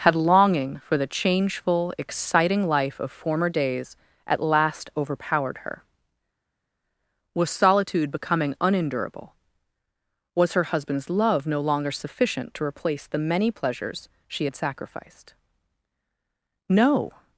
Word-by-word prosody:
Had 170 -1 +6
longing 170 -4 +4
for 155 - 0
the 140 - 0
changeful, 180 +1 0
exciting 180 +3 +1
life 140 -3 0
of 135 - -5
former 165 +3 -1
days 130 - -2 0.3
at - - 0
last 155 0 +2
overpowered 145 -1 -2
her? - - -10 1.5
Was 175 -2 0
solitude 190 -6 +3
becoming 155 -2 -1
unendurable? 175 -8 -1 1.0
Was 175 -1 +3
her 180 -2 +3
husband's 140 -3 -4
love 200 -5 +1
no 150 -1 -1
longer 145 -1 -1
sufficient 175 - -3
to 155 - -4
replace 145 +1 -4
the 150 - -4
many 175 +9 +1
pleasures - - -5 0.2
she - - -4
had - - -4
sacrificed? - - -9 1.3
No! 230 +9 +4
160 Hz, 115 wpm, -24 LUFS, 145-180 Hz, 1.5 s, Had